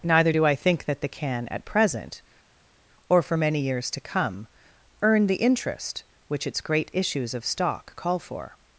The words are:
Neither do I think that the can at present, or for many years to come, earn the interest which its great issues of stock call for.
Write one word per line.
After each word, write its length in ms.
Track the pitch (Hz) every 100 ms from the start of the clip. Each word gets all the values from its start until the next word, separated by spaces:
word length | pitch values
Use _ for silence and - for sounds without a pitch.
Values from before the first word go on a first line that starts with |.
Neither 300 | 170 165 165
do 140 | 160
I 100 | 156
think 300 | 139 185 170
that 160 | - 143
the 80 | 143
can 380 | - 143 123 123
at 160 | -
present, 580 | - 208 214 120 67 - _ _ _ _ _ _ _ _ _
or 120 | 180
for 160 | - 165
many 240 | 151 151
years 300 | 135 127 -
to 100 | -
come, 460 | - 196 131 92 113 _ - _ _ _
earn 240 | 214 220 202
the 100 | 190
interest 680 | 240 254 131 - - - - _ _
which 180 | 143 139
its 140 | -
great 300 | - 156 -
issues 420 | 185 185 143 120
of 100 | 123
stock 520 | - - 175 113 - -
call 220 | 175 180
for. 380 | - - 69 - _